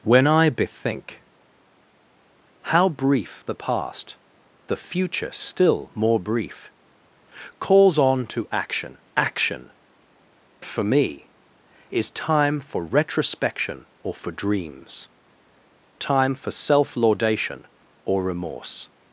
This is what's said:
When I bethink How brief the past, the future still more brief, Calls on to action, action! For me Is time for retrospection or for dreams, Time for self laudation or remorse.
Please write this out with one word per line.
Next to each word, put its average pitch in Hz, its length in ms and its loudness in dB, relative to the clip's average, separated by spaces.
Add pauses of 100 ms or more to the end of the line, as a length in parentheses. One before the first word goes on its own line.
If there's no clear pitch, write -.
When 123 220 6
I 160 240 6
bethink - 720 -6 (1400)
How 180 280 2
brief 135 560 0
the 110 80 -6
past, - 640 -4 (500)
the 104 100 -2
future 170 560 -4
still - 640 0
more 110 260 2
brief, 107 520 -6 (880)
Calls 196 400 6
on 131 280 2
to - 220 -6
action, 90 480 -6 (200)
action! - 540 -4 (920)
For - 180 -4
me 101 460 0 (640)
Is 117 200 -2
time 147 480 0
for 95 280 -6
retrospection 113 1000 -2 (180)
or 95 120 -6
for - 160 -8
dreams, 82 800 -6 (880)
Time 135 360 2
for - 160 -8
self - 440 2
laudation 110 720 0 (380)
or 95 180 0
remorse. 87 640 -6 (240)